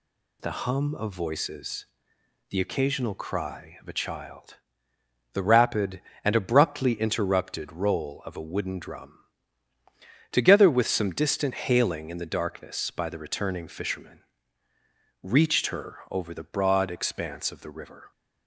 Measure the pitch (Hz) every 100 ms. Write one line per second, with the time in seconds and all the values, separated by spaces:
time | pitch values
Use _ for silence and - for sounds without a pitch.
0 | _ _ _ _ 85 - - 135 147 -
1 | 107 90 82 80 - 76 71 - - _
2 | _ _ _ _ _ 95 92 - 139 135
3 | 120 95 - 90 76 76 - - - -
4 | - 80 73 71 - - _ _ _ _
5 | _ _ _ 98 92 113 120 107 98 92
6 | - - 104 110 95 127 165 - 131 110
7 | 110 - 98 95 - - 73 80 101 90
8 | 76 71 - 80 80 92 92 95 82 69
9 | 69 - _ _ _ _ _ _ _ _
10 | - - _ - 120 202 196 123 117 -
11 | 101 87 147 - 139 - - 123 107 80
12 | 78 87 85 95 85 - - - - -
13 | 82 80 78 - 101 90 82 - - -
14 | - - _ _ _ _ _ _ _ _
15 | _ _ 92 127 160 - - 80 - -
16 | - 95 85 82 - 98 95 95 95 90
17 | - - 82 73 - - 80 76 76 -
18 | - _ _ _